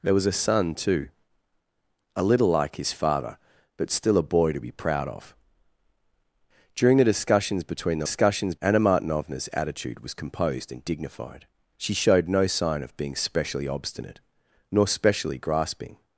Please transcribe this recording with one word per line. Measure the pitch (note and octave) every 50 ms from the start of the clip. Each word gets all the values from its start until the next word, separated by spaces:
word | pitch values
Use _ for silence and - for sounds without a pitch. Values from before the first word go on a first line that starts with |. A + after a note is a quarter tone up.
| -
There | G2 G2
was | G2 F#2
a | G2+
son, | F#2 - - G#2+ A2 A2 F2+ E2 D#2
too, | - - G2+ F#2 D2+ C2 C2 _ _ _ _ _ _ _ _ _ _ _ _ _ _ _ _ _ _ _ _ _
a | F#2+ F#2
little | G2+ A#2+ B2 A#2+ F#2
like | E2+ D#2 C#2+ D2 -
his | - D2 -
father, | - - D#2 D#2 D2 C#2 B1 A#1 - _ _ _ _ _ _ _ _
but | - E2 -
still | - - - A2 G#2
a | F#2 D#2
boy | C#2+ F2 E2+ E2 D#2+
to | D2 C#2
be | - -
proud | - - - E2 D2+ D2 C#2+
of! | C2+ A1+ G1+ - - - _ _ _ _ _ _ _ _ _ _ _ _ _ _ _ _ _ _ _ _ _ _ _ _ _ _ _ _
During | - B2 B2 C3
the | C3+ B2+ A2+
discussions | G2+ - - - A2 G2+ - - G#2 F#2 E2
between | - E2 - - F2+ E2 D#2
the |
discussions, | D2+ - - - A2+ G2+ G2 - G#2 F#2+ E2 _
Anna | - F#2+ G#2+ G#2+
Martinovna's | A2 G2+ F#2 E2+ - D#2+ D#2 D#2 D2+ - C#2 C2 - - -
attitude | - D2+ D2+ C#2+ - - D2+ A1+ A1+
was | - B1
composed | - - C#2+ C#2 - - F2+ D#2 C2 B1 - -
and | B1+ B1 -
dignified, | - E2 D2 D#2 C2+ - - A#1+ B1+ B1 C2+ - _ _ _ _ _ _ _
she | - - G2+
showed | - - A#2 G2 F#2 E2+ E2+
no | F#2+ F#2+ F#2+
sign | F#2 - - F2 E2 D#2 D2
of | C2+ B1 _ -
being | D2 C#2+ C2+
specially | - - - _ E2 D2+ - - C#2 C#2+
obstinate, | C#2 C#2 C#2+ - - - - - G1+ - - _ _ _ _ _ _ _ _ _ _
nor | G2 G#2 G2+
specially | G2 - - - G#2+ G2 - - D#2 C#2 B1+
grasping. | - D#2 D#2 D#2+ D#2+ D#2 - _ B1+ - - _ _ _ _